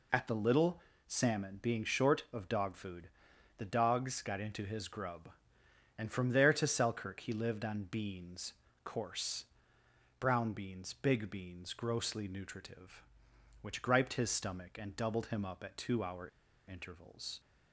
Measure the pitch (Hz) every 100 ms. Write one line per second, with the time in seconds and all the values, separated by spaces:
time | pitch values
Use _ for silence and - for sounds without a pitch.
0 | _ 127 - 110 107 131 170 175 - _
1 | _ - 123 107 98 95 120 113 107 -
2 | 131 147 - 120 92 107 98 90 95 87
3 | - _ - - _ - 101 117 117 123
4 | 131 - - 98 107 104 101 110 - -
5 | 92 85 82 - _ _ _ _ _ -
6 | 110 - 127 127 143 151 151 - 117 113
7 | 98 95 - 110 117 107 110 104 92 113
8 | 104 92 87 87 - - _ _ - 117
9 | 95 - - - - _ _ _ _ _
10 | _ _ 131 123 113 101 98 92 92 -
11 | 139 127 98 101 90 87 90 - 117 117
12 | - 110 101 95 95 98 - - 92 -
13 | - - - - - - 107 - - 127
14 | 135 - 113 - 104 92 87 - 104 92
15 | 113 113 113 110 98 90 98 - - 120
16 | 92 90 87 _ _ _ - 90 90 82
17 | 82 - - - _ _ _